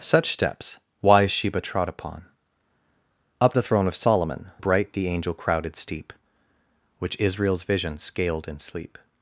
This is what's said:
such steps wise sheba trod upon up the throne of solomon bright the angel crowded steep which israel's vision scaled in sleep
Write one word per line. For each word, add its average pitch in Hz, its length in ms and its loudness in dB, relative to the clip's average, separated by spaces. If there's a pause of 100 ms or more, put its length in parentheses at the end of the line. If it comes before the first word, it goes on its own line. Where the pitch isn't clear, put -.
such - 280 2
steps - 460 -4 (240)
wise 101 280 8
sheba 95 300 -2
trod 90 300 -4
upon 80 340 -12 (1160)
up 123 120 6
the 123 100 2
throne 101 240 2
of 87 80 -2
solomon 90 600 0
bright 95 380 0
the 92 140 -2
angel 87 260 -2
crowded 80 420 -2
steep - 380 -10 (840)
which - 220 -6
israel's 98 420 0
vision 87 360 -2
scaled 82 500 -4
in 76 100 -10
sleep - 380 -12 (240)